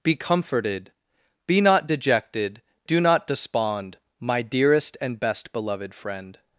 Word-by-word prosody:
Be 160 Hz, 0 st, +3 dB
comforted; 115 Hz, -, -2 dB, 0.5 s
be 180 Hz, +4 st, +4 dB
not 190 Hz, -5 st, +5 dB
dejected; 110 Hz, -7 st, -1 dB, 0.3 s
do 170 Hz, +1 st, +3 dB
not 170 Hz, -1 st, +3 dB
despond, 105 Hz, -8 st, -1 dB, 0.2 s
my 120 Hz, 0 st, -2 dB
dearest 140 Hz, +6 st, +3 dB
and 125 Hz, -4 st, -5 dB
best -, -, -1 dB
beloved 100 Hz, -3 st, -6 dB
friend. 95 Hz, -2 st, -11 dB
120 Hz, 130 wpm, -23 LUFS, 100-155 Hz, 0.5 s, not